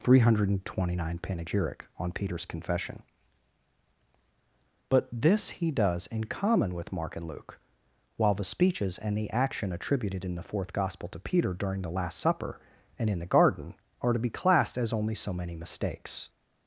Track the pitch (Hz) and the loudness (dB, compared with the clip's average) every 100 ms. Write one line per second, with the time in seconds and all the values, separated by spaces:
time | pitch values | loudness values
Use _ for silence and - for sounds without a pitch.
0 | - 131 117 107 101 95 - - 90 87 | 8 8 8 4 4 0 -2 -2 -2 0
1 | 82 85 - 87 82 101 78 - - - | -2 -4 -4 -6 -2 0 0 -4 -16 -6
2 | 87 - 95 87 - 82 - 87 - 101 | -6 -4 -4 -4 -6 -6 -2 -2 -4 -12
3 | - _ _ _ _ _ _ _ _ _ | -16 _ _ _ _ _ _ _ _ _
4 | _ _ _ _ _ _ _ _ _ 131 | _ _ _ _ _ _ _ _ _ 2
5 | 123 120 147 208 - - 165 131 101 87 | 2 2 4 4 0 -2 -2 2 2 2
6 | - 110 110 - 208 220 98 87 85 90 | -4 -4 -6 -2 2 2 2 -2 -6 -4
7 | 80 82 82 76 - - _ _ _ _ | -4 -6 -8 -10 -14 -20 _ _ _ _
8 | _ - 107 101 101 - 92 - 98 - | _ 0 0 2 -2 2 2 2 -2 -2
9 | 107 104 107 120 131 - 98 87 - 135 | -2 -2 -2 0 0 -2 -4 -4 -2 0
10 | 104 92 90 87 - 104 92 - 95 - | 0 -4 -4 -6 -4 -4 -4 -2 -2 -4
11 | - - - 180 117 90 98 98 90 90 | -10 -10 0 0 0 -2 -2 -2 -2 -2
12 | 90 - 160 165 73 - - _ _ - | -2 2 2 0 -6 -8 -18 _ _ -4
13 | 110 92 87 139 170 95 80 - _ _ | -2 -2 2 4 4 2 -10 -14 _ _
14 | 123 117 117 - 185 165 110 - 117 113 | 0 0 -2 0 2 4 2 -2 -2 0
15 | 107 107 - 90 87 85 80 - 95 - | -2 -2 -4 -4 -6 -6 -6 -2 -4 -4
16 | - - - _ _ _ | -6 -6 -8 _ _ _